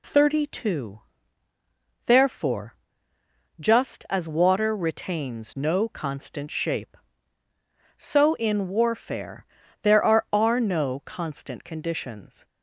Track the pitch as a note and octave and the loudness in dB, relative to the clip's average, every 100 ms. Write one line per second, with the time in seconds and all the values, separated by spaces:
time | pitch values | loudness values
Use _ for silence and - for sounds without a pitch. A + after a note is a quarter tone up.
0 | - D4 D4 D4+ D4 - A3 D#3+ A2 G#2+ | 2 4 4 2 -2 -4 -4 -2 -6 -12
1 | _ _ _ _ _ _ _ _ _ _ | _ _ _ _ _ _ _ _ _ _
2 | - B3 C4+ - D3 G#2+ G#2+ _ _ _ | 4 4 4 0 -2 -2 -6 _ _ _
3 | _ _ _ _ _ - D#3+ A3+ C4 - | _ _ _ _ _ -4 4 4 2 -10
4 | - F#3 D#3+ D#3 F3+ F#3+ A3 G#3+ E3 - | -4 -4 -2 2 2 2 0 -2 -2 -4
5 | - E3+ C3+ A2+ A2 - D3 F#3 A3 - | -4 -4 -4 -6 -8 -4 0 0 -2 -4
6 | D3 C#3 - C#3+ D3 - - B2+ G#2 - | -6 -6 -8 -10 -8 -6 -2 -4 -6 -20
7 | _ _ _ _ _ _ _ _ _ _ | _ _ _ _ _ _ _ _ _ _
8 | - C#4+ D4+ D#4 A3+ G#3 F#3 G3+ A#3 A3+ | -2 2 4 2 -2 -2 -2 0 0 -2
9 | - A2+ F#2 G2+ - _ _ _ G#3 G#3+ | -6 -8 -6 -12 -18 _ _ _ 4 4
10 | G3+ A3 - G#3 A3 A#3+ A3 E3+ C#3 C3+ | 6 2 2 2 2 2 0 0 0 -4
11 | - - E3 C#3+ - B2 - D#3+ E3 D#3+ | -8 -6 -6 -6 -10 -10 -8 -6 -4 -4
12 | C3 G#2+ A2+ - _ _ | -6 -12 -14 -20 _ _